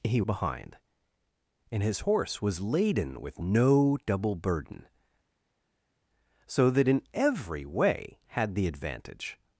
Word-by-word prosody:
He 120 0 +1
behind, - - -4 0.9
and 110 -3 -2
his 105 -1 -1
horse 210 +1 0
was 100 -4 -2
laden 115 - 0
with - - -12
no 135 +10 +5
double 100 0 -1
burden, 85 -4 -5 1.6
so 130 -1 +4
that 135 +1 +4
in 135 0 +4
every 90 - -1
way 70 - 0
had 110 -5 -2
the 95 -3 +1
advantage. 70 -4 -8
110 Hz, 120 wpm, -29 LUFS, 90-135 Hz, 1.6 s, no